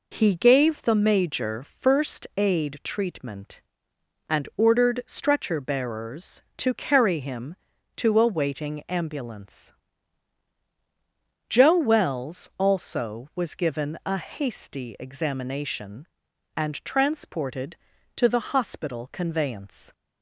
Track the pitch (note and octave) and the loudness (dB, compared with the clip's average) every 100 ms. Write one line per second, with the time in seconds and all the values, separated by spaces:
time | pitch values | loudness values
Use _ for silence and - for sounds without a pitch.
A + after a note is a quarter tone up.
0 | _ - G#3+ F3 A#3+ C4 D#4 D4+ - G#3+ | _ 2 2 6 6 6 4 2 0 2
1 | G#3 G#3 F3+ - A2 A2 C3+ _ C4 C#4 | 4 2 0 -2 -4 -4 -10 _ 2 2
2 | D4+ - - - G3+ F3 D3 C#3+ - - | 0 -6 -6 -2 0 2 -2 -6 -8 -4
3 | F#3+ - B2 G2+ G2+ - _ _ _ _ | -4 -6 -10 -10 -12 -18 _ _ _ _
4 | _ _ - D#3 C#3 - A3+ A3+ B3 A#3+ | _ _ -2 -2 -2 2 4 6 2 0
5 | - - - C#4+ - D#3+ C3 C#3 B2+ A2 | -6 -4 0 0 0 -4 -2 -4 -2 -4
6 | A2+ C#3+ - - _ - B3+ - - C#4+ | -6 -10 -14 -18 _ -2 -2 -2 2 4
7 | A3 E3 C3+ A#2+ C3 F3+ _ _ _ - | 4 0 -4 -6 -8 -12 _ _ _ 0
8 | A3+ G#3+ A#3 F3 C#3+ C#3+ D3 D3+ - F3+ | 4 4 4 2 -2 -2 -6 -6 -4 -4
9 | D#3+ D3 A#2+ G#2+ F#2 - - _ _ _ | -2 -6 -8 -10 -14 -18 -20 _ _ _
10 | _ _ _ _ _ _ _ _ _ _ | _ _ _ _ _ _ _ _ _ _
11 | _ _ _ _ _ A#3 C#4 F4+ B3+ A3 | _ _ _ _ _ 6 8 8 4 4
12 | E3 B2+ C3+ F3 - - G3 F#3+ - D3 | 4 0 -6 -8 -14 0 2 2 -2 -4
13 | A2+ A2 C3+ - E3+ - E3 D3+ D3 D#3+ | -4 -6 -8 -6 -4 0 -2 0 -4 -4
14 | - F#3+ - - C#4 - - C#3+ B2 - | -4 -4 -6 -4 -4 -4 -10 -8 -8 -10
15 | C3 C3 - C#3 B2+ C#3 D3 - G2+ G#2 | -12 -4 -2 -2 -4 -4 -6 -8 -10 -12
16 | D#3+ _ _ _ _ - D#3 D3+ - C4+ | -16 _ _ _ _ -4 -4 -4 -4 0
17 | C#4 D#4 - E3+ C3+ C3 C#3+ - _ _ | 0 -2 -6 -4 -4 -4 -8 -12 _ _
18 | _ - A#3+ A#3+ - C#4 A#3 - D3+ A#2+ | _ 0 2 2 0 0 0 -6 -6 -6
19 | B2 - E3+ D#3+ C#3+ G#2 G2+ - - _ | -10 -4 -2 0 -2 -4 -12 -14 -14 _
20 | _ _ | _ _